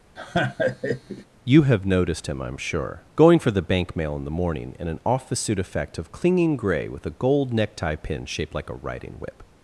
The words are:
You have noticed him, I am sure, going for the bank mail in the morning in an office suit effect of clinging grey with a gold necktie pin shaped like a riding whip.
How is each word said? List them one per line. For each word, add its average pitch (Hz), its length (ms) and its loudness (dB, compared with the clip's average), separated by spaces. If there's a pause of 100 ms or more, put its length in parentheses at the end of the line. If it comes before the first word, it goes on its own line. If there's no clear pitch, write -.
(1500)
You 139 160 8
have 117 240 2
noticed 90 420 0
him, 67 140 -6
I 62 60 -6
am 67 100 -10
sure, 57 480 -6 (100)
going 165 240 8
for 135 100 2
the 98 120 2
bank 90 340 0
mail 76 220 -2
in 69 80 -6
the 73 40 -6
morning 78 480 -4
in 85 120 -4
an 78 160 -6
office 127 340 0
suit 101 220 -2
effect - 400 -6
of 80 120 -10
clinging 175 460 2
grey 82 320 0
with 67 160 -12
a 80 60 -4
gold 131 420 0
necktie 101 420 -2
pin 71 320 -6
shaped - 300 -6
like 73 140 -6
a 64 60 -10
riding 64 400 -10
whip. - 300 -14 (180)